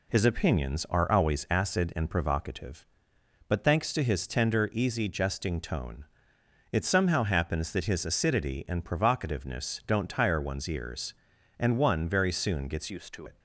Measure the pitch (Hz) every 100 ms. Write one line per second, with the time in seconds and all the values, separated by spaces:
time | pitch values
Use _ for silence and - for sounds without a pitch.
0 | _ 110 113 - 185 95 67 71 - 87
1 | 85 104 78 76 - 90 101 - 87 82
2 | 80 90 76 71 - - - 71 _ _
3 | _ _ _ _ _ 107 147 156 - -
4 | 127 95 - 127 113 110 107 110 123 113
5 | 104 - 95 - 98 85 - 76 60 57
6 | - _ _ _ _ _ _ 113 - 185
7 | 190 156 107 90 82 82 82 95 87 92
8 | 82 - 160 127 69 67 - 85 - 82
9 | 110 127 78 71 67 62 - - - 107
10 | 87 - 113 80 71 69 - 73 58 58
11 | - - _ _ _ - 120 120 143 82
12 | 82 98 92 87 107 78 67 76 - 92
13 | - - 78 _